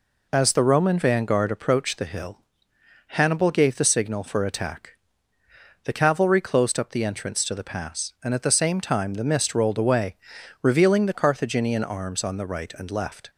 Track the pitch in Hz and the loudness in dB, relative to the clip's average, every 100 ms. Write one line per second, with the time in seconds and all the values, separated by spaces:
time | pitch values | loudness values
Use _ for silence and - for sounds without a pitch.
0 | _ _ _ 135 131 - 123 139 185 180 | _ _ _ 0 2 4 4 4 2 2
1 | 135 120 113 104 104 110 - 131 - - | 2 2 2 0 0 -2 0 0 0 -6
2 | 85 85 90 98 _ _ _ _ _ _ | -6 -8 -10 -14 _ _ _ _ _ _
3 | _ - 156 160 180 165 143 - 135 120 | _ 0 2 4 2 4 2 2 0 0
4 | 107 104 98 107 98 - 85 78 - _ | -2 -6 -4 -2 -2 -4 -6 -8 -18 _
5 | _ _ _ _ _ - - _ - - | _ _ _ _ _ -20 -20 _ -8 2
6 | 156 160 190 190 - 127 123 - 120 120 | 2 4 2 2 2 0 2 -2 -4 -4
7 | 110 101 104 98 - 98 - 95 82 - | -4 -4 -8 -6 -4 -6 -8 -8 -8 -8
8 | - _ 123 123 139 - 160 185 - 113 | -10 _ -4 -2 0 2 2 -2 -2 -2
9 | 98 98 127 151 - 120 110 107 117 123 | -2 -4 -2 0 0 2 2 2 2 2
10 | 95 - - - - - 131 131 190 202 | 0 -8 -20 -20 -20 0 2 4 4 4
11 | 202 - 151 139 120 120 117 113 - 101 | 0 2 0 2 -2 0 0 -2 -2 -4
12 | 92 92 101 95 95 87 80 - 92 104 | -6 -4 -6 -6 -6 -6 -8 -12 -6 -4
13 | 92 - - | -4 -8 -20